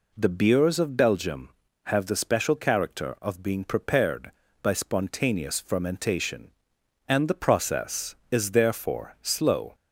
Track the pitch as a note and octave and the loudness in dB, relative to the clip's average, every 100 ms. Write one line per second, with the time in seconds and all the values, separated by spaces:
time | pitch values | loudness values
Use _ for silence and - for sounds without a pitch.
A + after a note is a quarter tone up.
0 | _ - G#2 F2+ G#2 B2+ D#3+ E3 D#3 B2+ | _ 0 0 4 4 6 4 2 -2 4
1 | A#2 F#2+ F2+ C#2 B1+ _ _ _ - G#2 | 4 4 -2 -6 -12 _ _ _ -2 -2
2 | F#2+ G2+ - A2+ - D3+ - G#2+ E2+ - | 0 -4 0 0 0 0 2 0 0 -4
3 | C#2 - G#2 F2+ F#2+ G2 F#2+ A2 - C#3 | -8 -6 -8 -4 -4 -4 -2 -4 0 2
4 | F#2+ B1+ - _ _ _ G#2 F#2+ - G2+ | 2 -2 -12 _ _ _ -2 -2 -2 -2
5 | F#2+ - C3+ G2 C#2+ - - F#2 F2+ F#2 | -2 -2 -2 -2 -4 -8 -4 -4 -2 -4
6 | - F2 - A#1+ A1 _ _ _ _ _ | -2 -2 -4 -8 -18 _ _ _ _ _
7 | - C3+ D3+ - - G2 - C2 A1 - | -2 0 0 0 2 2 2 -4 -4 -8
8 | - - _ A#2+ G2+ A2 A2+ - - A#1+ | -10 -14 _ -2 2 4 2 0 -4 -6
9 | - - - - D#3 D#2 A1 _ _ | -8 -12 -6 0 0 0 -4 _ _